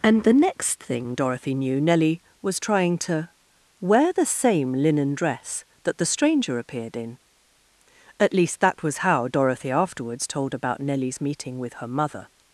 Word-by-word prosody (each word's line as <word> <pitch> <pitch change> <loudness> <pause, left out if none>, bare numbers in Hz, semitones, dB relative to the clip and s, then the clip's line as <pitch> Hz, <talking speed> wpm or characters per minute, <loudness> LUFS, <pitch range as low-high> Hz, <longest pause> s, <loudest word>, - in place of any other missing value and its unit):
and 220 0 +6
the 225 - +7
next 325 +8 +3
thing 125 -1 -5
Dorothy 130 0 -2
knew, 135 0 -1
Nellie 165 +1 +3 0.2
was 190 -3 -1
trying 185 -5 +1
to 165 -1 -3 0.5
"wear 225 - +4
the 360 -3 +2
same 175 - +2
linen 145 0 +2
dress" 145 -4 -3 0.2
that - - -2
the 170 - 0
stranger 285 - +2
appeared 115 -1 -9
in 115 +1 -9 1.0
at 205 -2 +4
least, 175 -3 +2
that 185 -3 +2
was 150 -3 -2
how 155 -10 +2
Dorothy 135 -1 0
afterwards 135 -6 -2
told 135 -2 -4
about 125 +2 -4
Nellie's 135 -1 -3
meeting 140 -3 -6
with 120 -2 -8
her 120 - -11
mother. 145 +4 -4
145 Hz, 165 wpm, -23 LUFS, 130-185 Hz, 1.0 s, the